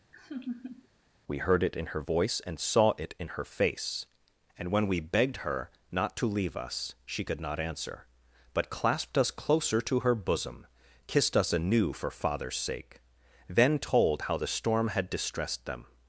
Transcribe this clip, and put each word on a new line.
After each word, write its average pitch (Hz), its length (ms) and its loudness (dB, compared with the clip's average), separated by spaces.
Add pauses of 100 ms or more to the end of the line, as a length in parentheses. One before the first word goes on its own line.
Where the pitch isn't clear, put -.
(1300)
We 71 100 -2
heard 87 240 2
it 92 140 0
in 82 100 -4
her - 160 -6
voice 82 400 0
and 85 200 -8
saw 110 380 4
it - 200 -8
in 82 100 -8
her - 160 -8
face; - 600 -2 (540)
and 87 120 -6
when 104 160 4
we 95 140 2
begged 107 380 0
her 67 320 -4 (200)
not 92 260 -2
to 120 120 0
leave 101 260 0
us, - 400 -8 (120)
she - 180 -6
could 80 160 -4
not 78 180 -4
answer, - 480 -6 (460)
but - 160 2
clasped - 480 -2
us 131 140 4
closer 151 500 0
to 127 200 0
her 123 140 2
bosom, 85 520 -2 (400)
kissed - 280 2
us 98 200 4
anew 90 400 4
for 73 160 -4
father's 69 480 -4
sake, - 420 -8 (480)
then 127 300 6
told 92 440 4
how 85 140 0
the 76 100 -2
storm 113 420 0
had 95 200 -2
distressed - 560 -4
them. 62 220 -8 (220)